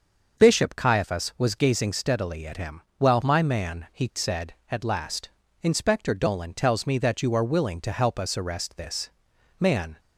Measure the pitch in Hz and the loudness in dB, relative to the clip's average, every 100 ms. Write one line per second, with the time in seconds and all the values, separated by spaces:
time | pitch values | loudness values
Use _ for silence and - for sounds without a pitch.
0 | _ _ _ _ 226 - 131 - 127 110 | _ _ _ _ 8 8 0 0 2 2
1 | 92 85 - - 123 - 139 120 107 - | 2 -4 -6 -2 -2 2 2 2 -2 -2
2 | - 120 90 80 78 78 85 78 _ _ | -2 -2 -2 -6 -10 -8 -10 -10 _ _
3 | 135 120 131 151 160 120 90 85 82 - | 4 4 4 2 2 0 -2 -8 -12 -6
4 | 127 - - 85 85 - _ 120 113 95 | -4 -2 -4 -4 -6 -14 _ -6 -2 -4
5 | - - - _ _ _ 170 160 - 214 | -4 -10 -10 _ _ _ -2 0 0 0
6 | - 98 117 95 85 - 135 113 - 131 | -2 0 -2 -2 -6 0 0 2 -2 0
7 | 120 110 127 113 117 170 127 85 - 98 | 0 0 0 0 0 0 -2 -4 -6 0
8 | 123 - 95 - 90 85 - - 85 - | -2 -2 -6 -4 -6 -6 -8 -10 -10 -8
9 | - _ _ _ _ _ 185 120 82 78 | -10 _ _ _ _ _ 0 0 -4 -12
10 | _ | _